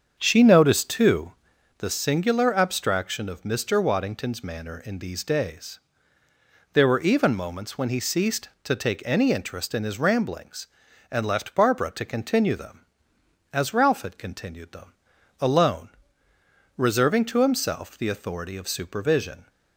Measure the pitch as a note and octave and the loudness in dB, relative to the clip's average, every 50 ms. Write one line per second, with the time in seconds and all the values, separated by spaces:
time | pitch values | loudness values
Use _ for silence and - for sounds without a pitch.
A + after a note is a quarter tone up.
0 | _ _ _ _ - - - A3 B3 A#3 F#3+ E3 D#3 C#3+ - - - - - - | _ _ _ _ -2 2 6 8 10 10 10 10 10 8 4 2 0 -6 0 4
1 | A#3 F3 G#2 D#2 D#2+ E2+ - _ _ _ _ _ _ _ _ _ - F#2+ - - | 4 4 4 2 -2 -10 -18 _ _ _ _ _ _ _ _ _ -8 -6 -6 -4
2 | - C#3+ C#3+ E3 F3 A#3+ A#3 A#3 B3 B3 G#3 F#3+ F#3 F#3 - - - A2+ F#2+ F#2 | -2 -2 -2 0 0 0 0 2 0 2 2 2 0 0 0 -4 0 0 0 0
3 | F#2 - - - G#2+ G2 F2 - - G#2 A2+ A#2+ - - G#3 G#3 F#3+ C#3+ G2+ F#2+ | -2 -4 -8 -8 -6 -8 -8 -8 -4 -4 -4 -4 -2 0 0 2 2 2 0 0
4 | F#2 G2 G#2+ - - B2 A#2 - - F2+ E2 E2 E2 E2 E2+ - - G#2+ G2 F2+ | -2 -4 -8 -6 -6 -6 -6 -6 -8 -10 -10 -10 -10 -12 -12 -12 -12 -12 -10 -10
5 | F#2+ F2+ F2+ F2+ - - D3+ D3+ A#2+ E2+ D#2+ F2 - - - _ _ _ _ _ | -10 -8 -8 -8 -4 -2 -2 -2 -2 -4 -8 -14 -18 -18 -18 _ _ _ _ _
6 | _ _ _ _ _ _ _ _ _ _ _ _ _ _ _ D3 C#3 C3 B2+ B2+ | _ _ _ _ _ _ _ _ _ _ _ _ _ _ _ 4 4 4 2 2
7 | - F3 B3 C#4+ - E3+ A#2 F#2+ F2+ F2 E2+ F#2 G#2 - - - C3 A#2 B2+ B2 | 2 0 2 2 2 0 0 0 -4 -8 -8 -10 -12 -12 -8 -6 -4 -4 -4 -4
8 | - - - E3+ F#3+ A3 A3 - - - _ _ _ - C3+ - - B2 G2+ - | -4 -4 -2 -2 -2 -2 -2 -4 -10 -14 _ _ _ -4 -4 -2 0 -4 -4 -4
9 | - B2 C3 G3 C4+ C4 E3+ G#2 F#2+ - - F2+ - - - A#2 G#2+ G#2+ G2 G#2+ | -4 -2 0 2 2 2 0 -2 -4 -8 -10 -10 -8 -6 -4 -4 -4 -4 -4 -2
10 | C#3+ F#3 A3 A#3+ G#3 - E2+ D#2 - _ - - - _ _ _ _ _ _ _ | 0 0 2 0 -2 -4 -6 -12 -14 _ -18 -18 -18 _ _ _ _ _ _ _
11 | _ _ - A#2+ A2 G#2+ G2+ G#2+ - - _ - G#3 B3+ B3 - F#2 E2 - - | _ _ -4 -2 0 0 -2 -2 -2 -2 _ 4 4 4 4 0 -4 -6 -4 -8
12 | A2+ - - A#2 A2+ - - A3+ A3 F#3 A2 - D2+ - - - _ _ _ _ | -8 -6 -6 -8 -4 0 0 2 2 2 0 -2 -6 -16 -18 -20 _ _ _ _
13 | _ _ _ _ _ _ _ _ _ _ - C#3 C#3 - - A3+ C4+ C#4+ A#3+ - | _ _ _ _ _ _ _ _ _ _ -4 -4 -4 0 0 2 2 2 2 -2
14 | - F#2 - - - F#2+ - - - F#2+ D#2+ E2 E2 _ - F2+ - - _ _ | -6 -14 -12 -10 -12 -12 -10 -10 -12 -12 -12 -14 -16 _ -18 -20 -20 -20 _ _
15 | _ _ _ _ _ _ _ _ C#3 B2+ C3+ E3 F3 C#3+ F#2 E2 F2 - _ _ | _ _ _ _ _ _ _ _ 0 2 4 4 4 4 0 -4 -12 -20 _ _
16 | _ _ _ _ _ _ _ _ _ _ _ _ _ _ _ - B2 A#2+ G#2 A#2+ | _ _ _ _ _ _ _ _ _ _ _ _ _ _ _ 0 0 2 4 4
17 | B2 B2+ G3+ A#3 A3+ A3+ - A#3+ B3+ C#4 C4 - - - F2 - - - - _ | 2 2 2 0 0 0 2 2 2 2 2 -2 -2 -4 -4 -6 -10 -16 -8 _
18 | A#2+ G#2 G2+ - - G2+ F2 F2 E2+ F2 F#2+ F#2+ F#2 - - - F2+ - - G#2 | -4 -4 -4 -4 -8 -8 -8 -8 -8 -10 -10 -10 -8 -8 -8 -8 -8 -8 -8 -6
19 | G2 D3 D#3+ C#3 - - - - - _ _ _ _ _ _ | -2 0 0 0 -2 -6 -14 -16 -20 _ _ _ _ _ _